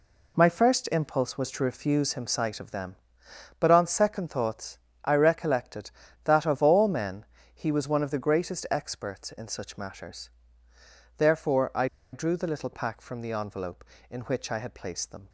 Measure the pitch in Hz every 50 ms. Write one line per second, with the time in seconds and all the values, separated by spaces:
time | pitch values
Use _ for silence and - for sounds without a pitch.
0 | _ _ _ _ _ _ _ 165 170 170 - - 233 254 254 - - - - 160
1 | 151 - - 139 127 - - - 131 - - - 139 127 120 - - 147 147 147
2 | 143 135 - 135 120 110 - - 117 110 104 - 98 - - 101 92 92 92 _
3 | _ _ _ _ _ - - - - - - _ - 160 170 175 175 - - -
4 | 208 208 - - 180 156 - 135 117 110 - - - - - _ _ _ _ _
5 | - 143 147 147 151 160 165 - - 160 135 120 - _ - 107 101 - _ -
6 | - - - _ _ - 151 156 - 160 143 - 151 147 170 196 220 214 175 127
7 | 104 98 92 104 107 _ _ _ - _ _ - - 160 147 147 135 143 151 147
8 | 147 139 151 135 123 151 151 165 175 - 185 - - - - 147 - - - _
9 | - 101 95 - - - - - 113 107 - - 104 - - - 101 95 - -
10 | 90 87 - - - - _ _ _ _ _ _ _ _ _ - - - - -
11 | _ _ _ - 151 151 160 - - 156 139 131 131 - - - 127 131 - _
12 | _ _ - - - 165 175 175 - 165 156 131 - 127 - - 131 117 110 -
13 | - - 127 120 117 113 110 107 107 101 - 101 92 87 87 _ - _ - -
14 | - - - 127 117 - 135 123 - - 120 110 113 127 _ - - 95 85 -
15 | - - - 92 98 -